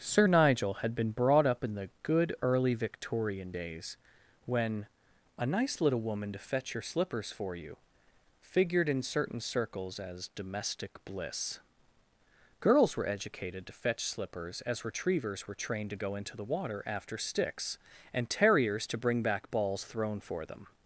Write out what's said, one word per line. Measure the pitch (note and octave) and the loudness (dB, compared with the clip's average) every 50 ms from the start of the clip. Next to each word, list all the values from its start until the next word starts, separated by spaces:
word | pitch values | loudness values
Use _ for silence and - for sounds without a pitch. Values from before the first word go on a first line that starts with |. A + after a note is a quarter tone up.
| - | -6
Sir | - - G#3 G#3 | 4 6 6 8
Nigel | F#3+ F3+ E3 D#3 D3 B2+ - A2 G2 G2 | 8 8 8 8 8 6 4 2 -2 0
had | - - A2+ A#2 | 0 -2 -2 0
been | A#2+ A2+ A2 | 0 0 0
brought | G#2+ - B2 C3 C#3+ D3+ D3+ | 2 2 4 6 8 8 6
up | C3+ A#2+ - | 6 2 2
in | - A2 G#2 | -2 -4 -4
the | G2+ G2 F2+ _ _ - | -4 -6 -8 _ _ -2
good | - D#3+ E3 E3+ D#3+ - - | 2 2 2 2 2 -2 0
Early | - B2+ B2+ B2+ B2+ B2+ A#2+ | 2 2 4 4 4 2 2
Victorian | A2+ A#2 G#2+ - _ - - A#2+ A2+ A2 G#2+ G2 F#2+ F#2 F#2 | 0 -2 -6 -6 _ -8 -4 -2 -2 0 -2 -2 -4 -6 -6
days | F2+ F2+ E2+ E2+ E2 D#2+ - - - _ _ - _ _ _ _ _ _ _ | -6 -6 -6 -6 -8 -10 -10 -12 -14 _ _ -20 _ _ _ _ _ _ _
when | - B2 A#2+ A2+ A2+ A2 G#2+ G#2+ - _ _ _ _ _ _ _ _ _ - | 0 0 2 2 2 0 -4 -6 -8 _ _ _ _ _ _ _ _ _ -4
"a | A#2+ | -2
nice | B2+ E3+ G#3+ C4 C#4 - - | 0 2 0 0 0 0 2
little | E3+ D3 C3 A#2 | 4 4 4 2
woman | A2 A2 G#2+ G#2 G#2 G2+ G2 | 0 -2 -2 -2 -4 -6 -6
to | G2 | -8
fetch | - - - C3 - - - | -6 -4 -4 -4 -4 -4 -8
your | A#2 - | -8 -8
slippers | - - E3 F#3 - - A2+ G2+ - - | -4 -2 -2 0 0 -2 -4 -4 -6 -8
for | - G#2 F#2+ F2 | -6 -6 -6 -4
you" | E2+ D#2 D2 - _ _ _ _ _ _ _ _ _ _ _ _ _ _ | -6 -8 -12 -14 _ _ _ _ _ _ _ _ _ _ _ _ _ _
figured | - - F3+ F#3+ F3 F3 F3 E3+ D3+ | 0 2 2 2 4 2 2 2 2
in | C#3 C3 | 0 0
certain | B2 - - D3+ - - - A#2+ | -2 -2 -2 -2 -2 -2 -6 -8
circles | - - - B2+ A2+ - - G2+ F#2+ F#2 F#2+ - | -8 -2 -2 -2 -2 -2 -4 -6 -6 -6 -6 -8
as | G2 F2+ F2+ F2+ - - _ | -8 -8 -8 -10 -12 -10 _
domestic | - F#2+ F#2+ F#2+ G#2 G2+ - - - - G2 _ - _ | -8 -8 -6 -6 -6 -4 -6 -6 -8 -10 -12 _ -16 _
bliss. | - G2 F#2+ E2+ C2 - - - - - - _ _ _ _ _ _ _ _ _ _ _ _ _ _ _ _ - _ _ _ | -10 -6 -6 -6 -6 -6 -6 -8 -8 -8 -12 _ _ _ _ _ _ _ _ _ _ _ _ _ _ _ _ -20 _ _ _
Girls | - F3+ B3 D4+ B3+ - - | 4 6 6 6 6 4 2
were | - F2+ F#2+ | -4 -2 -2
educated | G#2 G2+ - G#2+ - - G2+ F2+ F#2 F#2 F2+ | -4 -4 -6 -10 -8 -8 -8 -8 -8 -8 -12
to | - - | -12 -18
fetch | - - A#2+ A#2 - - | -4 -2 -2 -2 0 -4
slippers | - - - G2 - - F2+ E2+ E2+ F2+ - - | -6 -4 -6 -8 -6 -6 -8 -8 -8 -10 -8 -6
as | B2 A#2+ - - | -6 -6 -4 -6
retrievers | A2+ - - - F3+ F#3+ D#3+ A#2+ G#2 G2 - - | -8 -8 -2 -2 0 0 0 0 -4 -6 -6 -8
were | - G2 | -10 -10
trained | - - - A#2 G#2+ G#2+ G2+ | -10 -4 -4 -4 -4 -2 -6
to | G2+ G2 G#2 | -6 -4 -4
go | G2 G2+ | -4 -4
into | G2+ G2 - - | -4 -6 -8 -8
the | G#2+ G#2 | -10 -4
water | G#2+ C#3+ F#3 F#3 A#2 G#2+ G2+ - | -4 -4 -4 -2 -4 -6 -6 -4
after | - G#2+ G2 - - A2 | -4 -6 -6 -6 -8 -8
sticks, | A2 - - - - F#3 - - - - - - - _ - - - - - - | -6 -6 -2 0 0 0 0 -2 -8 -8 -8 -10 -10 _ -20 -20 -20 -18 -6 -4
and | B2+ A#2+ - | -4 -2 -2
terriers | - - G3 A3 G#3+ D3+ B2 G#2+ G2+ A2 - | 2 4 6 6 8 6 4 2 0 -2 -4
to | - - A#2 | -6 -6 0
bring | B2 B2 A#2+ A#2+ A2 | 2 2 2 2 2
back | A2+ G#2 G2 - _ | 0 0 -2 -4 _
balls | - A2+ G#2 G2 G2 F#2+ - | 0 0 0 0 -2 -4 -6
thrown | - - A2+ A2 G#2+ G#2+ G2+ | -8 -4 -2 -2 -2 -2 -6
for | - - G2 E2 D#2+ | -6 -6 -6 -6 -6
them. | - - A#1 G2 - _ _ _ | -8 -10 -14 -14 -20 _ _ _